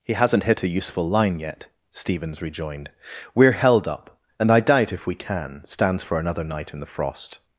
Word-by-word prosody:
"He 115 - -3
hasn't 120 -3 +3
hit 110 -3 +1
a - - +1
useful 90 -1 -1
line 105 -4 +1
yet," 80 0 -10 0.2
Stevens 85 -4 -4
rejoined. 75 -2 -8 0.4
"We're 130 +2 +8
held 125 -1 +4
up, - - -9 0.2
and 110 +1 +4
I 115 - +8
doubt 115 -4 +3
if 85 -3 -9
we 90 - -4
can 75 -8 -8
stands 95 -1 0
for 85 - -3
another 85 0 -3
night 75 -2 -8
in 75 - -11
the 75 - -10
frost." - - -6
90 Hz, 200 wpm, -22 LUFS, 80-110 Hz, 0.4 s, We're